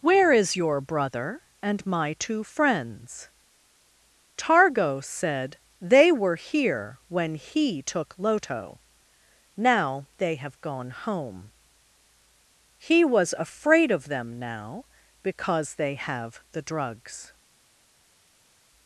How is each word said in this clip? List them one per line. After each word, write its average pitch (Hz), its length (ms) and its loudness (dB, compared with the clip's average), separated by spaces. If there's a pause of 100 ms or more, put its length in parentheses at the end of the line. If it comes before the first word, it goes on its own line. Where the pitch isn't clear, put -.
"Where 359 300 6
is 214 240 4
your 156 260 0
brother 139 600 -4 (180)
and 202 240 -2
my 165 280 -2
two 220 300 -6
friends?" 135 840 -2 (1040)
"Targo 240 640 4
said 139 580 -4 (220)
they 269 320 6
were 196 240 0
here 131 640 -4 (100)
when 165 280 -2
he 190 480 -2
took - 360 -6
Loto. 185 640 -4 (760)
Now 175 500 0 (100)
they 165 200 -2
have 135 240 -14
gone 131 300 -8
home. 120 600 -8 (1300)
He 339 260 4
was 233 340 2
afraid 302 540 2
of 147 160 -2
them 120 320 -8
now 117 460 -10 (360)
because 170 540 -4
they 143 200 -4
have 120 460 -8 (120)
the 160 80 -6
drugs." 131 720 -10 (1500)